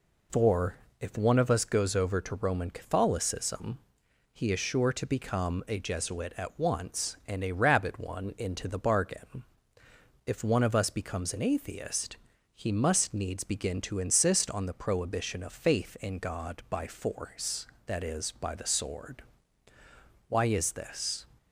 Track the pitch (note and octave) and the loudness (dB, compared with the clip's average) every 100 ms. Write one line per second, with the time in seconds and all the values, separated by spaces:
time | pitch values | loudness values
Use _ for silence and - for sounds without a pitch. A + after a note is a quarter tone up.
0 | _ _ _ B2 A2+ F2+ F2+ - - _ | _ _ _ 6 6 6 2 -4 -20 _
1 | A2+ - G#2+ B2 B2 A#2 - G#2+ G2+ G2 | -8 2 4 6 6 4 4 2 4 2
2 | F#2 F#2+ - F2 F#2+ F#2 - - - F#3 | 2 0 -2 -2 0 0 -2 -8 0 2
3 | A3 E2+ - - - - - B2+ _ _ | 4 2 -2 -2 -6 -6 -8 -10 _ _
4 | _ _ _ - A2+ F#2 - C3 B2+ - | _ _ _ -4 0 0 0 2 0 0
5 | - C3 - F#2+ F2 F2+ - G2+ - E2 | -2 -4 -2 -2 0 -2 -4 -6 -4 -4
6 | - E2+ F2 - F#2+ - E3 F2 F2+ - | -4 -6 -6 -6 -8 0 0 0 -4 -6
7 | - - - F#2+ F#2+ F2+ B2+ B2+ F#2+ - | -6 -8 -6 -4 -2 4 6 6 2 -6
8 | - F2 G2 - G2+ F2 F#2+ F#2 A2+ G#2+ | -8 -6 -8 -6 -6 -4 -6 -2 2 2
9 | F2+ - - C3 - _ _ _ - - | 2 -6 -12 -16 -16 _ _ _ -20 -20
10 | _ _ - A#2+ A2 A#2 A#2+ A2 G#2 - | _ _ -6 -2 4 4 6 4 2 -2
11 | - F#2 F2+ F#2+ G3 C#4+ - - - - | -4 -4 -4 -2 0 0 -2 -10 -6 -6
12 | - - _ _ _ _ A#2 G2+ C#3+ F#3 | -6 -14 _ _ _ _ 0 2 4 4
13 | - G#2 F#2+ F#2 - G2+ G2 F2+ - G2+ | 0 -2 -4 -4 -4 -2 0 -2 -4 -4
14 | F#2 - E3+ F#3+ - G#2 F#2 - - F#2 | 2 4 4 4 0 -2 -4 -4 -2 -2
15 | F2 F#2 - F#2+ F2 - E3+ A#2+ - - | 0 -4 -6 -8 -10 0 2 2 0 -10
16 | G2+ F#2 - E2+ E2 F2 - F2 E2 - | -8 -4 -4 -6 -8 -10 -6 -6 -6 -4
17 | G#2+ - - - - - - - - F2 | -4 -4 -12 -8 -6 -6 -10 -16 -6 -4
18 | E2+ D#2 D2+ - E2 E2+ - - C#2 D2+ | -4 -4 -6 -4 -6 -4 -2 -2 -2 -8
19 | - C3 - _ _ _ _ - - - | -12 -16 -20 _ _ _ _ -20 -20 -20
20 | - _ _ A2+ A#2 G2+ - - - - | -20 _ _ 2 4 2 0 -4 -12 -8
21 | - - - - _ | -6 -6 -12 -20 _